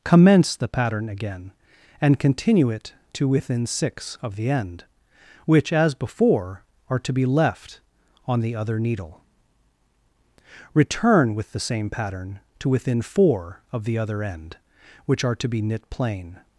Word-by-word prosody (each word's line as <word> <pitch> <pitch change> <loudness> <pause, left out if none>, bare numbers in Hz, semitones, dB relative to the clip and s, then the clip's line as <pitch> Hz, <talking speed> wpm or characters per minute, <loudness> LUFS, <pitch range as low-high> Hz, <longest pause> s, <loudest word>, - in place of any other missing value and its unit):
Commence 175 -1 +8
the 125 - -4
pattern 115 -2 -2
again, 100 -2 -10 0.5
and 145 -2 +5
continue 150 - +3
it 110 -1 -8 0.2
to 145 - -1
within 135 -3 -1
six - - -4
of 120 -6 -8
the 110 +4 -4
end, 95 -12 -4 0.6
which, 160 0 +4
as 160 -2 +3
before, 110 - 0 0.3
are 130 -1 -1
to 135 - -5
be 130 0 +1
left 150 +4 0 0.5
on 125 -2 0
the 115 +1 -3
other 110 +1 -4
needle. 115 -8 -5 1.5
Return 155 - +4
with 110 0 -7
the - - -7
same 110 -4 -3
pattern 100 -3 -8 0.2
to 140 - -1
within 125 -2 0
four 105 - +1
of 120 -4 -6
the 115 0 -2
other 105 -1 -4
end, 80 -5 -10 0.5
which 135 -2 0
are 120 -2 0
to 130 - -4
be 115 -2 -3
knit 110 0 -5
plain. 95 -8 -6
115 Hz, 150 wpm, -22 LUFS, 105-135 Hz, 1.5 s, Commence